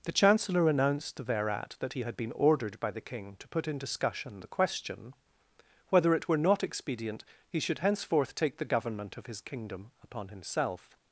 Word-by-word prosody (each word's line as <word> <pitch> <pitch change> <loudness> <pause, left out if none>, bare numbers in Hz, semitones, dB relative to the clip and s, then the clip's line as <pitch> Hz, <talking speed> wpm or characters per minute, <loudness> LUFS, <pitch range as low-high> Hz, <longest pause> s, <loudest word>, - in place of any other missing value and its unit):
The 170 - -4
chancellor 195 -3 +6
announced 140 -3 +1
thereat 105 -1 -1
that - - -4
he 130 - -4
had 120 0 -6
been 115 -1 -5
ordered 130 -9 +3
by - - -2
the 110 - -8
king 100 -5 -10
to - - -14
put 165 -1 -3
in 145 -3 -3
discussion 135 -2 -3
the - - -14
question, - - -2 0.8
whether 170 -3 +7
it 165 - 0
were 160 -2 +4
not 195 +6 +4
expedient 115 -5 -4 0.2
he 165 - -2
should 140 - -1
henceforth 190 -6 +1
take 155 -5 0
the - - -3
government 110 -5 -2
of - - -12
his 110 -4 -9
kingdom 110 -3 -9
upon 100 - -9
himself. 95 -4 -4
135 Hz, 185 wpm, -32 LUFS, 110-160 Hz, 0.8 s, whether